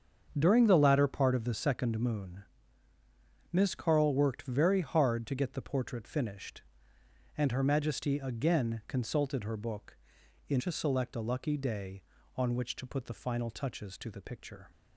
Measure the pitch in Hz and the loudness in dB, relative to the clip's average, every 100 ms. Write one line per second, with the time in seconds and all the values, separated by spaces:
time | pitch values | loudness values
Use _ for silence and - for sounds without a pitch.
0 | _ _ - 143 160 233 226 170 143 139 | _ _ -8 0 4 6 6 6 8 6
1 | 143 - 131 123 113 113 147 123 120 110 | 4 4 2 2 -2 -2 -2 0 0 0
2 | 120 110 92 92 - _ _ _ _ _ | 0 -2 -6 -12 -18 _ _ _ _ _
3 | _ _ _ _ _ 175 196 - - 156 | _ _ _ _ _ 0 0 0 2 4
4 | 151 135 143 - - 123 170 196 151 165 | 4 4 0 0 -4 2 2 2 0 2
5 | 131 117 117 131 131 - - 135 123 120 | 2 0 -4 -2 -2 -4 -4 -4 -4 -8
6 | - 151 113 101 - - - _ - - | -4 -4 -4 -6 -14 -16 -20 _ -20 -20
7 | - - - - 143 123 135 151 151 - | -20 -20 -14 -2 0 2 2 2 0 -2
8 | 143 139 135 117 151 170 117 113 - 127 | -2 -2 -4 -2 0 2 0 -4 -4 -4
9 | 113 151 143 127 104 110 117 104 - - | 0 -2 0 -2 -4 -6 -6 -8 -12 -20
10 | _ _ - _ _ 131 - - 147 131 | _ _ -20 _ _ 0 0 -2 0 0
11 | 123 120 110 127 - 147 131 104 95 95 | -2 -4 -4 -2 -2 -2 -2 -4 -6 -10
12 | _ _ _ - 123 120 123 - 131 135 | _ _ _ -2 0 0 -4 -8 -6 -6
13 | - - 127 120 117 - 131 - 101 - | -6 -6 -4 -2 -4 -4 -6 -4 -10 -8
14 | 113 98 - - - 110 98 _ _ | -10 -10 -10 -12 -12 -16 -18 _ _